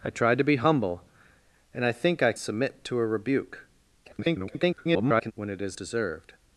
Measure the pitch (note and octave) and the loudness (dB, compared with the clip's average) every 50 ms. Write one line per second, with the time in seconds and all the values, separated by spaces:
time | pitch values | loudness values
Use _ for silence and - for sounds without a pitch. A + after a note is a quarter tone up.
0 | - - - - A#2+ A2+ B2 B2+ C#3 C#3+ D3 B2+ A#2+ D#3+ D#3+ C3+ G#2+ F2+ F2 E2+ | -8 -8 -2 2 2 2 4 4 4 2 2 4 4 4 4 4 2 -2 -4 -6
1 | - _ _ _ _ - _ _ _ _ _ _ _ _ - B2 B2 A#2+ A#2 - | -10 _ _ _ _ -20 _ _ _ _ _ _ _ _ -6 0 0 0 0 2
2 | - F3 F3 D3 C3+ A#2 G2+ - - - G#2 A2 A2+ - - - _ - B2+ A#2+ | 0 0 2 4 2 2 2 0 -6 -6 -2 -2 -2 -2 -4 -10 _ -4 -2 -2
3 | A#2 A2 A2 G#2 G2 C3+ C#3 A#2 - - - - - _ _ _ _ _ _ _ | 0 0 0 -2 0 0 0 0 -2 -4 -14 -20 -20 _ _ _ _ _ _ _
4 | _ - - - - E3+ E3 F#2+ F#2 G2 - - - F3+ F3 - - E3 E3 F#2+ | _ -16 -12 -2 -2 0 0 0 -4 -8 -4 0 0 0 0 -2 0 0 2 2
5 | G#2 C3+ A#2 A2+ - A2+ - A2 G#2 G#2 G2 F#2 G2+ F#2+ F2 - G2 E2+ - A#2 | 4 2 2 2 2 -2 -10 -8 -8 -8 -6 -6 -6 -8 -6 -8 -10 -6 -4 -4
6 | A2 F2+ D#2 D#2+ _ - - _ _ _ _ | -4 -4 -6 -10 _ -20 -20 _ _ _ _